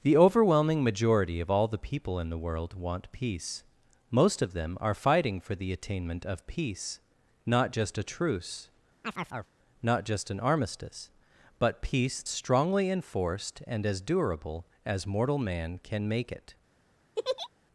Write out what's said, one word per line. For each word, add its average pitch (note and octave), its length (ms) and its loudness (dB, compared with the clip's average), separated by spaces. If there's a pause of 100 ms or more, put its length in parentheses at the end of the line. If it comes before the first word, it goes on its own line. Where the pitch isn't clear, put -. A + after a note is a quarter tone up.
The C#3+ 140 6
overwhelming D#3+ 640 6
majority G#2 560 4
of E2+ 120 -2
all G#2 160 4
the G#2+ 100 -4
people G2 420 -6
in E2 120 -4
the E2 60 -4
world E2 360 -4
want F2+ 380 -6
peace. - 520 -6 (460)
Most D3 320 4
of G2 120 -2
them E2+ 280 -4
are G#2 140 0
fighting C#3 440 2
for - 140 -8
the F#2 180 -4
attainment F2+ 540 -6
of F#2 220 -6
peace - 520 -8 (440)
not A#2+ 280 2
just G#2+ 260 -2
a G#2+ 60 -2
truce, - 680 -4 (1160)
not A#2 200 2
just G#2+ 260 -2
an G2 100 -4
armistice - 720 -2 (480)
but - 240 0
peace C3 460 0
strongly F#3 600 2
enforced G2 760 -4
and G#2+ 180 -4
as G2 160 0
durable F2+ 680 -2 (200)
as G2 200 -2
mortal A#2+ 320 0
man F2 440 -4
can G#2 260 -4
make A#2 240 -2
it. - 240 -16 (1200)